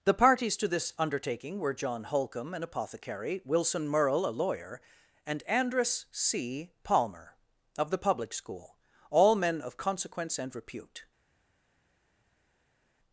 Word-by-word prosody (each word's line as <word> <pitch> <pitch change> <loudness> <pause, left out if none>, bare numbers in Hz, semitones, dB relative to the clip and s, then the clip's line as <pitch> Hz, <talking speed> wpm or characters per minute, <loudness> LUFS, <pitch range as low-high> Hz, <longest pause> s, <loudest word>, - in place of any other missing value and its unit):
The 195 - +6
parties 245 -4 +6
to 210 - 0
this 175 -3 -2
undertaking 145 - -3
were 140 -6 -1
John 120 -4 -4
Holcomb, 140 - -3
an 165 - -6
apothecary; 180 +2 -6
Wilson 165 +2 +1
Merle, 145 -2 +3
a - - -2
lawyer, - - -4 0.5
and 150 -1 -4
Andrus 250 +1 +1
C. 140 +8 -1
Palmer, 90 -9 0 0.4
of 150 +1 -1
the 190 - 0
public 185 - 0
school, - - -9 0.3
all 190 +9 +8
men 170 -5 0
of 125 -2 -10
consequence 180 -3 -3
and 130 0 -7
repute. 120 - -12
165 Hz, 130 wpm, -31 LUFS, 135-195 Hz, 0.5 s, all